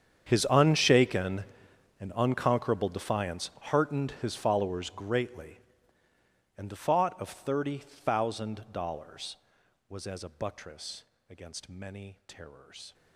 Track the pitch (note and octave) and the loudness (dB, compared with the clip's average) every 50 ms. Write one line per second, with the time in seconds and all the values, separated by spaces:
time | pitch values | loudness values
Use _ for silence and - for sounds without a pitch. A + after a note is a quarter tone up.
0 | _ _ _ _ _ - B2+ G#2+ - - B2+ C#3 D3 D#3 D#3 - - - C3+ B2+ | _ _ _ _ _ 2 4 4 4 6 6 8 8 8 6 6 6 8 8 8
1 | C3 - - F#2+ F#2 F#2 F#2+ F#2+ F#2+ - - - - - - _ _ _ _ _ | 8 6 2 -2 0 0 -4 -4 -8 -10 -16 -20 -20 -20 -20 _ _ _ _ _
2 | G2 F#2+ - A2 A#2+ B2+ B2+ - - B2+ B2 A#2 - - A2+ F2+ G2+ F#2+ F2 G2 | -12 -8 -2 0 0 0 0 2 2 2 2 2 2 0 0 0 0 -2 -2 -6
3 | - - A2 G#2 G2+ F2+ E2 F2+ - - - - - - - D3 D#3 D3 D3 C#3 | -2 -2 0 0 0 -2 -4 -6 -8 -10 -12 -14 -4 2 2 2 2 2 0 -2
4 | C#3 B2+ - - - A2 - - - A2+ G#2 G#2 G2+ F#2 F2+ F2+ F2+ - - - | -2 -4 -4 -4 -6 -6 -6 0 2 2 4 4 2 0 -2 -4 -6 -8 -10 -10
5 | G2 G2+ A#2 B2 B2 - - E2 D#2 D#2+ E2 - _ _ _ _ _ _ _ _ | -4 0 0 0 0 -2 -8 -16 -16 -16 -18 -20 _ _ _ _ _ _ _ _
6 | _ _ _ _ _ _ _ _ _ _ _ - G2 G2+ G2+ - - - D3+ F3 | _ _ _ _ _ _ _ _ _ _ _ -12 -10 -10 -10 -4 2 4 4 4
7 | F#3 F3+ - - G2 - - - - C#3 C#3 C#3+ C#3+ C#3+ C#3+ C3+ - - - - | 4 2 -2 -8 -12 -12 -12 -8 -4 -2 -2 -2 -2 -2 -6 -8 -12 -18 -20 -6
8 | - - A2+ A2 A2+ A2+ G#2+ A2 A2 G#2+ G#2+ G#2 G#2 - - G2+ F2 E2+ D#2+ D2+ | -2 0 2 2 2 0 -2 -4 -6 -6 -8 -10 -12 -10 -6 -4 -4 -4 -4 -8
9 | D#2 D#2 - - - - - _ _ _ _ _ _ _ _ _ _ _ G2 G2 | -10 -16 -14 -14 -12 -12 -12 _ _ _ _ _ _ _ _ _ _ _ -12 -10
10 | - G2+ F#2+ F2+ F#2 E2+ - _ G#2+ G2+ - - - E2 D#2 D2+ - - - - | -8 -8 -8 -8 -10 -12 -8 _ -6 -6 -6 -10 -16 -16 -14 -12 -12 -12 -14 -14
11 | - _ _ _ _ _ F#2 - F2+ E2 E2 - - - F2+ F#2 G2 F#2+ F#2+ G2+ | -18 _ _ _ _ _ -18 -18 -16 -14 -14 -16 -16 -14 -14 -12 -12 -12 -12 -12
12 | G2 G2 G2 _ _ - - - E2 D2+ C#2+ C2 C2+ - - - - - _ _ | -14 -14 -18 _ _ -20 -18 -16 -16 -16 -16 -20 -20 -20 -20 -18 -18 -20 _ _
13 | _ _ _ | _ _ _